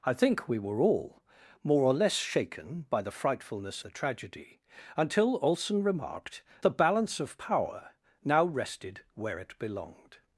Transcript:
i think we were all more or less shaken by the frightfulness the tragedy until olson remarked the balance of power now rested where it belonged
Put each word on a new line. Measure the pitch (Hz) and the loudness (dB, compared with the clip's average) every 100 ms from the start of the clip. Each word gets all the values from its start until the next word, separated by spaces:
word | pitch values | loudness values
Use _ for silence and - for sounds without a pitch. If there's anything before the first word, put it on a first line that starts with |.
i | - | -2
think | 123 262 208 - | 2 2 2 -2
we | 113 | -4
were | 101 104 | -2 2
all | 185 113 - - _ _ - - | 4 2 -2 -14 _ _ -20 -8
more | 147 147 | 2 4
or | 131 | 6
less | 135 202 | 4 2
shaken | - - 151 - - 113 170 151 | 0 0 -2 -2 -8 -10 -10 -2
by | 110 | -2
the | 101 | -2
frightfulness | - 139 131 - 104 98 - | -2 -2 -2 -6 -8 -8 -10
the | 104 | -14
tragedy | - 139 127 101 - 76 _ _ - - - | -6 -4 -4 -10 -14 -18 _ _ -20 -8 -2
until | 156 - 226 254 | 2 4 2 4
olson | 156 170 - 208 | 2 2 0 2
remarked | 202 175 - 85 - - _ - | 2 0 -4 -10 -12 -18 _ 0
the | 190 | 0
balance | - 165 208 220 - | 4 4 4 -2 -4
of | 135 - | -8 -8
power | - 180 85 - - _ _ _ | 0 0 0 -6 -16 _ _ _
now | 139 151 | 2 4
rested | 175 135 104 - 95 98 _ | 4 0 -4 -8 -12 -14 _
where | - 107 87 | -8 -6 -6
it | 95 - | -10 -8
belonged | 110 98 80 78 _ - _ | -6 -6 -10 -16 _ -20 _